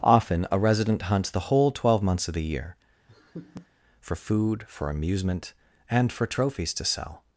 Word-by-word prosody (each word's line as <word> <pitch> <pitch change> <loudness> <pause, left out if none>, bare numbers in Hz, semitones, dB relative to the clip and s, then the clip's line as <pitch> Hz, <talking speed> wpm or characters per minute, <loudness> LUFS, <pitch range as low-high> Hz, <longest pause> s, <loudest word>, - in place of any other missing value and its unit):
Often 95 -6 +5
a 95 - +3
resident 110 0 +2
hunts 95 0 0
the 95 0 -4
whole 140 +1 +5
twelve 115 -5 +3
months 90 -3 0
of 85 - -6
the 80 -1 -3
year, 75 -5 -6 1.2
for - - -6
food, 110 +1 -1
for 75 - -7
amusement, 90 +4 -3 0.4
and 120 +1 +3
for 115 - -2
trophies 115 - -1
to - - -5
sell. - - -2
100 Hz, 165 wpm, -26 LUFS, 90-115 Hz, 1.2 s, Often